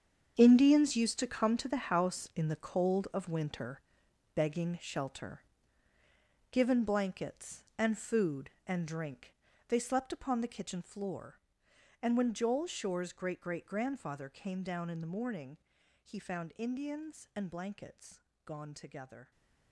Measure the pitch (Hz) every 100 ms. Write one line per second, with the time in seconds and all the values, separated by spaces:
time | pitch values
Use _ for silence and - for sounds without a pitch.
0 | _ _ _ - 240 247 277 294 285 233
1 | 233 - 247 - 220 233 254 269 - 175
2 | 180 - - - 156 156 - 185 185 190
3 | 196 190 175 160 147 - 120 135 _ _
4 | _ _ _ - 151 156 170 175 - 156
5 | 135 - 107 147 _ _ _ _ _ _
6 | _ _ _ _ _ 254 240 247 208 208
7 | 196 - 143 - - - _ - 226 214
8 | - 226 180 139 131 _ - 180 160 160
9 | 156 127 - _ _ _ _ 233 - 262
10 | 262 320 - 240 233 - 196 180 - 202
11 | 196 156 123 - _ _ _ _ _ _
12 | 233 240 247 208 233 262 349 - 196 180
13 | 175 - 185 175 175 170 - 202 254 277
14 | 156 143 139 - 196 185 185 175 170 165
15 | 160 190 247 196 131 151 _ _ _ _
16 | - 202 - 175 165 - 233 254 285 294
17 | 311 - - - 185 170 190 202 120 -
18 | - - _ _ - 151 151 147 143 147
19 | 131 113 123 _ _ _ _